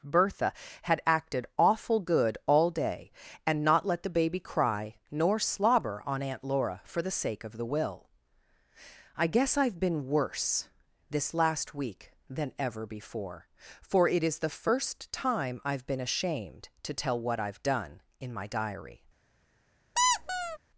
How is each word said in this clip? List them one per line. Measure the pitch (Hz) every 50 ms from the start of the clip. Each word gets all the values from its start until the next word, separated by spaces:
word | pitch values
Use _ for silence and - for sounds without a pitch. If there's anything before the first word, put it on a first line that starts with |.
| -
Bertha | 143 143 170 190 202 - - 123 98 - - - - - - -
had | - 165 - -
acted | 165 160 160 - _ - 127 123 - _
awful | - 165 185 220 220 - - 226 220
good | 180 175 170 143 120 113 110 - _
all | - 147 151 165 175
day | 165 160 135 110 90 90 92 - _ - - - - - _
and | 160 156 151 151
not | 156 156 160 -
let | 196 175 170 -
the | 190
baby | 165 170 165 165 165 185
cry | _ - - 180 139 120 107 104 107 107 - _ _ _
nor | 143 151 160 180 208 220
slobber | - - - - 196 226 254 233 147 113 101 104 -
on | - 139 135
Aunt | 139 135 131 - -
Laura | 135 139 139 123 104 90 98 -
for | - - 175
the | 165 185
sake | - - - 127 110 - -
of | 107 113
the | 110 120
will. | 117 139 151 151 104 92 - - _ _ _ _ _ _ _ _ _ _ _ _ _ _ - - - - - - - _
I | - 165
guess | 165 156 233 269 262 -
I've | 285 277 247 190 165
been | 190 180 170 151 135
worse | 131 143 151 131 - - - - - - - - - _ _ _ _ _ _ _ _
this | 151 147 - - -
last | 165 165 160 156 147 - - -
week | 143 139 117 95 _ - - _ _ _ _
than | 135 147 147 131 - -
ever | 139 123 110 110 110
before, | 107 110 104 - - - 113 101 90 90 90 - _ _ _ - - - -
for | - _ - 185 175 -
it | 165 175
is | 156 165 147 -
the | - 156
first | - - - - 233 269 - - - _ - _
time | - - - 262 240 185 139 127 127 - -
I've | 143 143 131 127
been | - 139 131
ashamed | 127 120 - - - 180 160 123 101 80 67 82 - - _ _
to | - - 143
tell | - - 147 123 120
what | 117 120 117 113
I've | 107 104 101 -
done | - 139 135 117 92 71 73 95 _ _ _ _
in | 127 123 120
my | 101 98
diary. | 101 - 110 110 107 98 92 82 60 58 - _ _ _ _ _ _ _ _ _ _ _ _ _ _ _ _ _ _ _ 960 988 988 960 - - - 740 740 698 679 587 - _ _ _